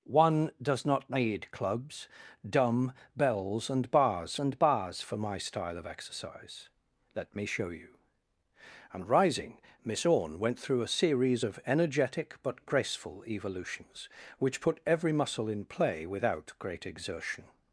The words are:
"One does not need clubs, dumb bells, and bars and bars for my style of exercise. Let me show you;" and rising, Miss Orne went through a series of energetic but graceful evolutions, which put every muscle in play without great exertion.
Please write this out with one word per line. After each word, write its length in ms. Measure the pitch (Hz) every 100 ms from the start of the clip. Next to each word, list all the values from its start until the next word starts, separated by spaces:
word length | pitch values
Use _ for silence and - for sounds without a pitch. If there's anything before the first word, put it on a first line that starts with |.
"One 480 | - 135 160 156 156 _
does 240 | 127 131
not 280 | 143 135 -
need 400 | 131 117 98 -
clubs, 560 | - 95 117 143 - - - - - 110
dumb 460 | 139 123 117 127 - -
bells, 540 | - 139 107 95 110 -
and 220 | 131 123
bars 440 | 151 131 90 82 -
and 200 | 143 131
bars 420 | 156 120 92 87
for 160 | - 110
my 220 | 107 95
style 400 | - - 87 85
of 80 | 85
exercise. 840 | 80 - - 82 - - - - _ _ _ _
Let 220 | - 85 101
me 100 | 101
show 240 | - 92
you;" 300 | 82 - _ _ _ _ _ _ _ - - -
and 160 | 92 95
rising, 520 | 143 190 123 76 - - _
Miss 240 | 117 107 170
Orne 320 | 147 82 80
went 180 | 113 120
through 240 | - 127
a 140 | 110 -
series 500 | 175 131 127 120
of 160 | 110 - -
energetic 720 | 147 170 135 127 - 151 -
but 220 | 131 -
graceful 600 | - 139 - - 85 - -
evolutions, 800 | 104 98 90 87 - - - - - - -
which 240 | 135 -
put 180 | 165 160 -
every 260 | 165 165
muscle 380 | 151 131 - 110
in 160 | 104 98
play 400 | - 156 80 82
without 480 | 98 117 80 - -
great 260 | 98 85 92
exertion. 640 | 78 87 82 - - - _ _